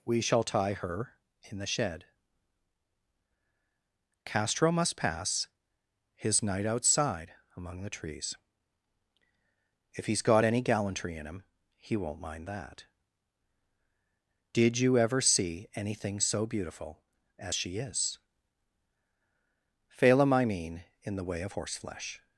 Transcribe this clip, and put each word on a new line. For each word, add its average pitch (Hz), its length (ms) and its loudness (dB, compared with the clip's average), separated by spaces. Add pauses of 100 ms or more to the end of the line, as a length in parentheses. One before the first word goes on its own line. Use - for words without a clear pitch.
We 117 160 2
shall 117 220 4
tie 101 300 0
her 95 420 -6 (340)
in 101 100 -10
the 98 80 -6
shed. 90 380 -4 (2250)
Castro 113 460 2
must 170 240 0
pass - 520 -4 (680)
his - 280 0
night 101 220 -2
outside 110 680 0 (220)
among 90 280 -10
the 104 60 -8
trees. - 460 -8 (1600)
If - 120 -8
he's 110 160 0
got 113 240 6
any 117 180 4
gallantry 101 540 -2
in 78 100 -10
him 85 180 -12 (380)
he - 140 -4
won't 80 240 -4
mind 80 260 -12
that. 98 380 -12 (1700)
Did 120 280 4
you 127 180 4
ever 120 240 2
see 87 540 0
anything 104 440 -6
so 104 260 0
beautiful 82 540 -8 (380)
as 92 180 -8
she 90 240 -6
is, - 420 -6 (1700)
Phelim 135 440 8
I 127 140 4
mean 85 380 -4 (180)
in 101 140 -4
the 95 80 -4
way 87 180 -2
of 101 100 -6
horseflesh?" - 720 -10 (140)